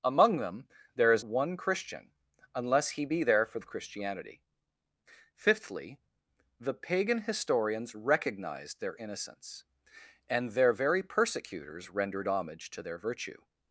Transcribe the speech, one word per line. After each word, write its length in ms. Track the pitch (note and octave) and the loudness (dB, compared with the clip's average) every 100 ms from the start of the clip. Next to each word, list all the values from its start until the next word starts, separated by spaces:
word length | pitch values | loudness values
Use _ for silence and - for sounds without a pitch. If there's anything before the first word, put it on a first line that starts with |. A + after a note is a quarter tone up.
Among 340 | C3 C#3 A3+ E3 | 2 6 6 6
them 300 | G2 G2+ - - _ B2+ | -2 -6 -14 -20 _ 4
there 160 | A#2 | 6
is 140 | A2+ | 6
one 300 | A2+ A#2+ D3+ | 2 -2 -2
Christian, 560 | F3+ - F#3 - C2+ - _ _ _ _ | -2 -2 -2 -4 -14 -14 _ _ _ _
unless 360 | B2+ B2 C3+ - | -6 2 2 2
he 140 | - | -6
be 180 | C#3+ E3 | -2 0
there 220 | B2 G#2+ | 4 4
for 140 | A2 A#2 | 4 -4
of 80 | - | -8
Christianity. 760 | - - G2+ G2 F#2+ - - _ _ _ _ _ _ _ - _ | -10 -8 -6 -6 -6 -10 -18 _ _ _ _ _ _ _ -20 _
Fifthly, 640 | _ - G#3+ - E2+ D#2+ C#3 _ _ _ _ _ _ | _ 2 2 -2 -10 -10 -16 _ _ _ _ _ _
the 140 | A#2+ | -6
pagan 480 | B2+ - F3+ G3+ A#3 | -6 -2 0 2 0
historians 760 | G#3 G#3 - B2+ G#2+ A2 A#2+ G#2+ | -2 -6 0 2 2 -2 -6 -6
recognized 840 | A2+ D#3+ C3+ G2 F2 C#2 D2 - | 2 2 2 -4 -8 -8 -12 -6
their 160 | G2 - | -8 -6
innocence, 680 | A2 G2+ - - - - _ _ _ - - _ _ | -10 -8 -10 -14 -16 -16 _ _ _ -20 -20 _ _
and 240 | B2 B2 | -2 0
their 200 | G#2+ B2+ | 4 4
very 300 | G#2+ C#3 F#3 | 4 2 0
persecutors 880 | G3 - A3+ - - F2 D2 E2 F#2 | 0 0 2 -2 -8 -10 -8 -12 -4
rendered 380 | F#2+ G2+ G2 G2 | -2 0 0 0
homage 420 | G2 E2 E2 - | 0 -2 -10 -12
to 100 | - | -10
their 160 | E2+ E2+ | -8 -4
virtue. 440 | G#2 A#2+ - - _ _ _ | -4 -4 -8 -12 _ _ _